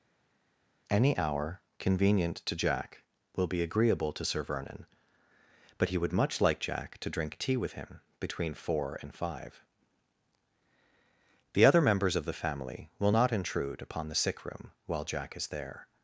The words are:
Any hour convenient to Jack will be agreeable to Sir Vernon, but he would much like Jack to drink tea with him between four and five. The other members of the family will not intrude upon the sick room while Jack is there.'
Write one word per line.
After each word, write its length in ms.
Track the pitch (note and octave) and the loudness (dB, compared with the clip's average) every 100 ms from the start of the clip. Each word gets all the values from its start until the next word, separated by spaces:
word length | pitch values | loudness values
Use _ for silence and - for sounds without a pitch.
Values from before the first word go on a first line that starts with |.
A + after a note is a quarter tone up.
| _ _ _ _ _ _ _ _ _ | _ _ _ _ _ _ _ _ _
Any 280 | G2+ C3+ - | 4 4 2
hour 440 | D#2 D2 D2+ F#2 _ _ | 0 0 -4 -6 _ _
convenient 580 | F#2 F#2 G2 G#2 E2+ D#2+ | 2 4 6 4 2 -2
to 100 | - | -6
Jack 480 | F2 E2+ C2+ - - _ _ _ | -2 0 0 -6 -14 _ _ _
will 120 | - F2+ | -2 0
be 140 | F2 | 0
agreeable 520 | E2+ G#2 A#2 E2+ D#2 | 0 2 2 2 -2
to 120 | - | -4
Sir 180 | E2 D#2 | -4 -4
Vernon, 420 | D2 C#2 C2+ - - _ _ _ _ _ _ _ - _ | -4 -6 -6 -14 -16 _ _ _ _ _ _ _ -20 _
but 100 | F#2+ | 0
he 80 | F2+ | 2
would 160 | E2 | 0
much 280 | F#2 C#3+ - | 2 0 4
like 180 | F2+ D#2 | 2 2
Jack 380 | - C#2+ C#2+ - | -4 -6 -8 -10
to 100 | E2 | -6
drink 280 | E2 D#2 - | -4 -4 -4
tea 180 | - C3 | -2 0
with 160 | F2 | -2
him 280 | - - D#2 _ _ | -6 -12 -16 _ _
between 360 | - - E2 | -8 -4 -4
four 440 | D#2 - D#2+ C#2 D#2 | -4 -2 -2 -2 -6
and 120 | D2+ | -12
five. 500 | - F2 C#2+ B1+ - _ _ _ _ _ _ _ _ _ _ _ _ _ _ _ _ _ _ _ | -6 -6 -6 -12 -16 _ _ _ _ _ _ _ _ _ _ _ _ _ _ _ _ _ _ _
The 120 | G2 | 6
other 160 | A#2 E3 | 8 8
members 340 | C3+ G2+ F#2+ | 4 4 2
of 100 | E2+ | 0
the 80 | D#2 | -2
family 560 | - D#2+ C#2+ C2 B1 - _ | -4 -4 -4 -8 -10 -14 _
will 120 | G2+ | 2
not 240 | A2 B2 | 4 2
intrude 480 | A2 F2+ F2 C#2 C#2 | 0 -2 -4 -4 -6
upon 280 | D2 E2 D#2 | -8 -8 -4
the 60 | |
sick 300 | D2+ - - | -2 -2 -4
room 280 | - - - _ - | -10 -12 -16 _ -6
while 180 | D#2+ | -4
Jack 300 | D2 D2 C#2 | -4 -6 -8
is 120 | - - | -10 -8
there.' 400 | D2+ C2+ - - _ | -8 -8 -12 -18 _